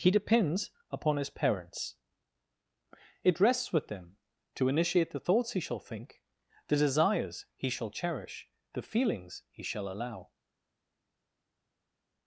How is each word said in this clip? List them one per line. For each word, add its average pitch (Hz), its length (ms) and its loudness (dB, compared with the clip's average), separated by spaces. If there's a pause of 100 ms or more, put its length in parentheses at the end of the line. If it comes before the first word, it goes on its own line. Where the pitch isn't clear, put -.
He 180 40 8
depends 196 600 2 (180)
upon 147 280 -2
his 143 120 -4
parents; - 680 -4 (1300)
it 185 160 2
rests 233 320 2
with 165 160 0
them 92 300 -10 (380)
to 127 120 2
initiate 165 440 2
the 139 80 -6
thoughts 226 320 2
he 190 80 0
shall 117 200 -4
think, - 440 -12 (460)
the 147 80 4
desires 143 680 2 (100)
he 131 140 -4
shall 113 220 -4
cherish, - 580 -6 (240)
the 131 80 -4
feelings 127 680 -2
he - 120 -16
shall 98 280 -6
allow. 104 400 -8 (2000)